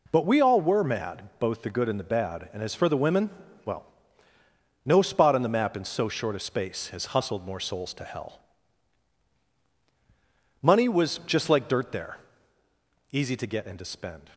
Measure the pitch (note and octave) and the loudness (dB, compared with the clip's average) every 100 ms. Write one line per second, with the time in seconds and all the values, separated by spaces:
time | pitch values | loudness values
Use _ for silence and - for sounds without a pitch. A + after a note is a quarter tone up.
0 | _ D#3+ D#3+ C#4+ C4 A#3+ D#3+ G#3 D#3 A2 | _ 2 4 4 6 6 4 2 2 -2
1 | F2 E2+ G2+ _ A#2 A2+ A2+ A2 A#2 G2+ | -4 -10 -18 _ -2 -2 -4 -2 -2 -2
2 | F2+ A#2 F#2+ E2 - G#2 A2 - F3 C#3+ | -2 -2 -2 -6 -12 -8 -8 0 2 4
3 | D3+ F#3 G#3 - - - - E2+ - _ | 2 2 -2 -8 -20 -12 -8 -8 -10 _
4 | _ _ _ _ _ _ _ _ B2+ F3+ | _ _ _ _ _ _ _ _ 2 4
5 | F#3 - D#3 C3+ A#2+ A2+ G#2 G2+ F#2+ - | 4 4 6 4 0 0 -2 -4 -8 -4
6 | A2 - A2+ G2+ - - F#2+ - - F#2 | -4 -4 -6 -6 -6 -6 -6 -8 -12 -10
7 | - C3 - G#2 F#2 F#2+ - F#2 F2+ - | -2 -2 -2 -8 -8 -10 -8 -8 -8 -12
8 | - - - - _ _ _ _ _ _ | -12 -12 -14 -18 _ _ _ _ _ _
9 | _ _ _ _ _ _ _ _ _ _ | _ _ _ _ _ _ _ _ _ _
10 | _ _ _ _ _ _ C#3+ G3+ B3 F3+ | _ _ _ _ _ _ 4 6 6 2
11 | D#3+ - - D#3+ - D3 A2+ B2+ C3 G2 | 0 -4 -2 -2 4 2 2 -2 -2 -8
12 | E2 - _ _ _ _ _ _ _ _ | -10 -16 _ _ _ _ _ _ _ _
13 | _ C#3 B2+ B2 A2 G#2+ G2 - F2+ - | _ -4 -2 -4 -4 -6 -8 -14 -14 -12
14 | F#2 D#2+ D2 | -12 -14 -20